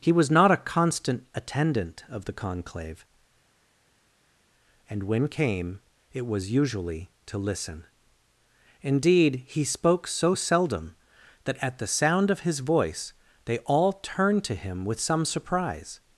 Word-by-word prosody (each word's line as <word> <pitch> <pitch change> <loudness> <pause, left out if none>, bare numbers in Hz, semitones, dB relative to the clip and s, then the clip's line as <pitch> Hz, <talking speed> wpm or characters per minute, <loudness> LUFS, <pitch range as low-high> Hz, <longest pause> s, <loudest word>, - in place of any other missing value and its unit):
He 165 - +4
was 165 -3 +4
not 180 +5 +9
a 180 - +6
constant 155 -7 0
attendant 135 - -2
of - - -10
the - - -7
conclave, 85 -3 -9 1.8
and 105 -2 -6
when 110 +8 0
came 100 - -2 0.3
it 125 -2 -6
was 100 -3 -4
usually 95 - -2 0.2
to 100 - -7
listen; 95 -4 -5 1.0
indeed, 140 -1 +4
he 150 +2 -2
spoke 170 +5 +2
so 170 +3 +2
seldom 170 - 0 0.5
that - - -3
at 130 -1 -3
the - - -6
sound 180 +7 +3
of 195 - -2
his 165 -4 -2
voice 135 - 0 0.3
they 115 0 -2
all 170 +7 +3
turned 195 +1 0
to 120 - -4
him 95 -1 -8
with 110 +1 -3
some 160 0 +1
surprise. 170 +3 -3
140 Hz, 135 wpm, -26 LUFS, -, 1.8 s, not